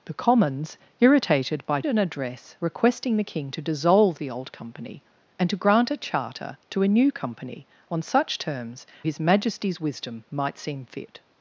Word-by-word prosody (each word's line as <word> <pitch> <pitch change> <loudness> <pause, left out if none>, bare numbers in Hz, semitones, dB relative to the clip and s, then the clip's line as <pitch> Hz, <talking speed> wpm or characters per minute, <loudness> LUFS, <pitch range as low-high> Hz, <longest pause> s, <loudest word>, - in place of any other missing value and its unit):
The 160 - -9
Commons, 160 - +2 0.2
irritated 155 - +4
by 145 - 0
An 260 -7 +1
address 135 -10 -4
requesting 235 +7 +1
the 210 - +1
King 155 -8 -7
to 160 - -7
dissolve 170 +4 +4
the 145 -3 -6
Old 125 +2 -9
Company, 115 0 -14 0.3
and 180 -1 +2
to 205 - -1
grant 210 +7 +4
a - - -1
charter - - -6
to 195 - -1
a 195 - +4
new 245 +7 +5
Company 130 - -10 0.2
on 165 -1 -2
such 270 - +1
terms 125 -5 -7 0.2
His 155 0 -4
Majesty's 190 +1 +1
wisdom 125 -7 -6
might 140 -1 -4
seem 140 -4 -8
fit. - - -14
160 Hz, 170 wpm, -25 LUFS, 140-210 Hz, 0.3 s, new